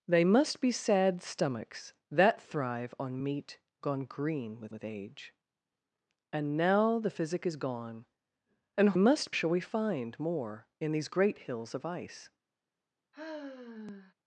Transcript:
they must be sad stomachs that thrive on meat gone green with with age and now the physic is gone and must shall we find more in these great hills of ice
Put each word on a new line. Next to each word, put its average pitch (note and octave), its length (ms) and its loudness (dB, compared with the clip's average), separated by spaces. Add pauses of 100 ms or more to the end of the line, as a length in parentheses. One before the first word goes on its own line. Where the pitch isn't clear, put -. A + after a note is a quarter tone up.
they E3+ 180 6
must A3+ 360 6
be B3+ 100 4
sad F#3+ 500 2
stomachs - 720 -4 (160)
that F3+ 320 4
thrive B2 580 -4
on C3 240 -4
meat C#3+ 360 -6 (240)
gone C#3 240 -2
green C3+ 520 -6
with A2+ 160 -12
with A2 160 -12
age A2 500 -12 (1000)
and D3 240 -2
now G#3 420 4
the G#3+ 120 -2
physic E3+ 340 -4
is E3 100 -2
gone A#2 500 -6 (680)
and G3+ 220 6
must A3+ 360 4
shall - 180 0
we F3 100 2
find F3 580 -4
more C#3 500 -4 (120)
in D#3 120 -2
these D#3 180 -2
great F#3+ 300 2
hills A#2 340 -8
of C3 100 -6
ice E3 460 -10 (2000)